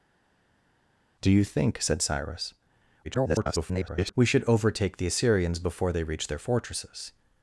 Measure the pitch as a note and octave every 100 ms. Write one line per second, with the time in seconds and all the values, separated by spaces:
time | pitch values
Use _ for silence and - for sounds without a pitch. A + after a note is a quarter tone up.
0 | _ _ _ _ _ _ _ _ _ _
1 | _ _ G2 G2+ G2 D3 C#3 - - D#2+
2 | - D2 D2+ D#2+ - _ _ _ _ _
3 | - B2+ B2+ D#2+ - - D#2+ F2+ - D2+
4 | F#2 - A#2+ C3+ - A#2 G#2+ - F#2+ -
5 | F2+ - B2 G2+ E2+ E2+ F2+ - F#2 E2+
6 | D#2+ D#2 - D2 - A#2+ - - - -
7 | - _ _ _